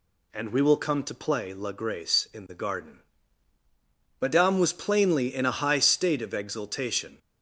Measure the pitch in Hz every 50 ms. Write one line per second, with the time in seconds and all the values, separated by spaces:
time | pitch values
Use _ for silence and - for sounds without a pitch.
0 | _ _ _ _ _ _ - 110 113 107 107 131 143 147 147 147 - 151 147 143
1 | 139 - 127 - - - 147 123 101 95 95 95 101 101 98 - 110 113 101 87
2 | 82 - - - - - - 110 98 92 90 87 110 101 95 90 80 78 71 -
3 | _ _ _ _ _ _ _ _ _ _ _ _ _ _ _ _ _ _ _ _
4 | _ _ _ _ 135 135 139 165 180 190 196 190 180 156 - - - - 202 208
5 | 202 185 165 143 127 131 - 135 131 127 117 - 147 143 147 143 - - - -
6 | 180 180 156 120 113 98 110 104 104 101 - 110 104 104 - - 131 120 - -
7 | - 71 71 - _ _ _ _